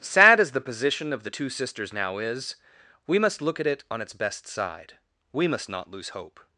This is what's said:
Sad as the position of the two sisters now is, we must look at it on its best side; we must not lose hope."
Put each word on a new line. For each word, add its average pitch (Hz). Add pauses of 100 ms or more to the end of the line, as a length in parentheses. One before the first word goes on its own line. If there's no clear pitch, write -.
Sad 214
as 170
the 131
position 139
of 123
the 117
two 135
sisters 117
now 98
is, 117 (500)
we 185
must 208
look 160
at 156
it 143
on 113
its 104
best 104
side; 85 (400)
we 165
must 127
not 92
lose 95
hope." - (180)